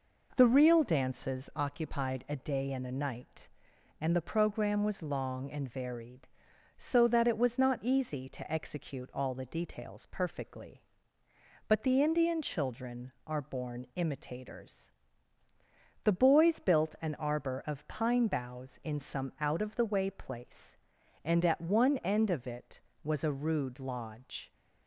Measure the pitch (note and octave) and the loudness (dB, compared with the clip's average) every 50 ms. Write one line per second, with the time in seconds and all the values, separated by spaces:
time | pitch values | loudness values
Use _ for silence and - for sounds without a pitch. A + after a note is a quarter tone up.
0 | _ _ _ _ _ _ - - B3+ A#3 A#3+ C#4 D4+ D#4+ E4+ E4 C#4+ - F3 C#3 | _ _ _ _ _ _ 6 6 6 8 8 8 8 8 8 6 4 4 2 2
1 | C3 C3 C3 - - C#3 C3 B2+ C3+ - - D3+ D3 C#3 - - D#3+ - - D3+ | 2 0 -2 -4 -4 -4 -4 -4 -6 -8 -4 -4 -4 -4 -2 -6 -6 -4 -2 -2
2 | C3+ C3 C3 B2+ - - D3+ C#3 _ D3+ C#3 C3+ C3+ C#3 C3+ C3 B2+ B2+ B2+ C3+ | -2 -2 -4 -6 -4 -6 -6 -6 _ -2 -2 -2 -2 -2 -4 -4 -4 -4 -4 -4
3 | D3 C#3 A#2 A#2+ B2+ _ _ - - - - - - - _ _ _ _ _ _ | -4 -4 -6 -8 -12 _ _ -16 -16 -16 -20 -20 -20 -20 _ _ _ _ _ _
4 | - E3 E3+ F3 - - - A3 G#3+ G#3+ G#3 A3 G#3+ G#3 G#3 G#3 G#3 G#3+ G3+ - | -2 0 0 0 -2 0 2 2 2 2 2 0 -2 0 0 0 0 -2 -2 -4
5 | D#3+ D3 C#3+ C3+ C3 C3 B2+ B2+ C3+ C#3 C3+ D3 C#3 B2+ - C3 B2+ B2 B2 A#2+ | -4 -4 -2 -2 -2 -2 -4 -4 -6 -6 -4 -4 -6 -4 -4 -6 -6 -4 -6 -8
6 | A#2 A#2+ B2+ C3 - - - _ _ _ - _ _ _ _ - - - - A#3+ | -10 -12 -16 -20 -20 -20 -20 _ _ _ -20 _ _ _ _ -18 -8 2 4 4
7 | A#3 A#3 A3+ A#3 A#3 A#3+ - G#3 A#3+ A#3+ - - C4 C4+ C4 - - A#3+ C4 C4+ | 6 6 4 4 4 4 2 2 2 0 2 2 2 2 2 0 0 2 2 2
8 | B3+ - - C3 C3 C3 - - - - D#3+ D#3+ - - - D3 - - - B2+ | 0 0 -4 -6 -6 -8 -10 -10 -6 -4 -4 -4 -4 -6 -8 -8 -8 -6 -8 -8
9 | B2+ - - D3 C#3 C3 B2+ B2+ C3 B2+ - E3 F3 - - - - G2 G2 G#2+ | -8 -6 -4 -2 -2 -2 -2 -4 -8 -4 -4 -4 -4 -4 -6 -10 -10 -10 -12 -14
10 | - _ - - F#3 E3+ - - A#2+ _ - A2+ G#2 E2 - - _ _ _ _ | -16 _ -4 -4 -4 -4 -4 -8 -10 _ -10 -14 -14 -14 -16 -20 _ _ _ _
11 | _ _ _ _ _ _ _ _ _ - - - - - G#3+ - - B3+ B3+ C4 | _ _ _ _ _ _ _ _ _ -20 -20 -20 0 0 0 2 2 2 2 4
12 | C#4+ D#4 D#4+ E4+ E4 E4+ E4+ E4 D4+ - - - C#3+ C3 A#2+ C3 B2+ B2 A#2+ A#2+ | 4 4 4 2 2 2 2 -2 -4 -4 -2 -2 -2 -2 -2 -6 -8 -8 -8 -8
13 | B2 B2+ _ _ _ D3+ D#3 D3+ C#3 - C#3+ B2+ B2 B2 A#2+ B2 B2+ _ _ F3+ | -10 -12 _ _ _ -4 -4 -4 -4 -4 -6 -6 -4 -4 -6 -8 -10 _ _ -2
14 | E3+ D#3+ C#3+ - - - B2+ B2+ B2+ - - F#2 G2 - - - - - _ _ | -2 -2 -2 -4 -8 -10 -10 -10 -10 -12 -14 -14 -14 -16 -18 -18 -18 -20 _ _
15 | _ _ _ _ _ _ _ _ _ _ _ _ _ _ _ _ _ _ _ - | _ _ _ _ _ _ _ _ _ _ _ _ _ _ _ _ _ _ _ -2
16 | _ G#3+ F#3 - B3 C4 C#4 D4+ D#4+ E4+ D#4+ - - - E3+ D3+ D#3 - - - | _ 0 2 6 6 8 8 8 6 6 2 2 2 4 4 4 4 0 -4 -6
17 | - D#3 D3+ - D3 D3 D3+ D3+ - C3+ B2+ C3+ - D#3 D3 - - - - - | -6 -6 -4 -4 -2 -2 -2 -2 -2 -4 -6 -4 -4 -6 -6 -6 -8 -16 -6 -2
18 | A3+ A#3 B3 B3 A#3+ G3+ D3 B2+ B2 B2 B2 B2 C3 C3 - - - D3+ D3 D3 | 0 0 2 2 2 2 0 -2 -4 -6 -10 -12 -12 -14 -16 -8 -4 -4 -4 -4
19 | - - - C#3 C3 C3+ - - D3+ D3 D#3 E3+ G#3+ G#3 - - A#3 G3+ G#3 G3 | -4 -4 -4 -4 -4 -4 -4 -4 -2 -2 0 0 -2 -4 0 -2 0 0 2 0
20 | F#3+ G3 - - - - B2+ A#2 B2 _ - - - - - _ _ _ _ _ | 0 -2 -4 -6 -8 -8 -8 -8 -8 _ -18 -18 -18 -20 -20 _ _ _ _ _
21 | _ _ _ _ _ D#3+ E3+ E3+ E3 E3 D#3+ - E3+ E3 G3 A3 B3 C#4 D4 - | _ _ _ _ _ 2 2 4 4 4 2 0 0 0 2 4 4 4 2 0
22 | - F#3 G#3 G#3+ A3 G3+ F3+ B2+ - B2+ A#2 B2 - _ - - _ _ _ _ | 0 0 2 2 2 2 0 -2 -2 -6 -8 -8 -10 _ -20 -20 _ _ _ _
23 | - D3 D#3 C#3+ - D#3 C#3 C3+ D3 D#3+ D#3+ D3+ C#3 C3 B2 - C3 C3 B2 B2 | -2 -2 0 0 0 -2 -2 0 -2 0 0 0 -2 -4 -6 -8 -6 -6 -4 -4
24 | A#2 A2 G#2+ A#2 C3+ - - - - - _ _ _ _ _ _ _ | -6 -8 -10 -14 -16 -12 -12 -12 -12 -14 _ _ _ _ _ _ _